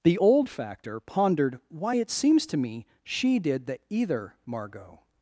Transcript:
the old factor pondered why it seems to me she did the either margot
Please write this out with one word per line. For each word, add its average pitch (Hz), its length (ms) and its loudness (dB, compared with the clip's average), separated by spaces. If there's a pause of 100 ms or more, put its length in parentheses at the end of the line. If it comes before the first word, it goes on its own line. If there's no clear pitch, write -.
the 170 140 4
old 254 340 4
factor 107 500 -10
pondered 147 680 0
why 202 280 -6
it 240 160 -2
seems 302 380 2
to - 80 -4
me 117 300 -4 (160)
she 254 360 0
did 135 280 -2
the 131 140 -8 (100)
either 165 460 -4 (100)
margot 104 540 -12 (220)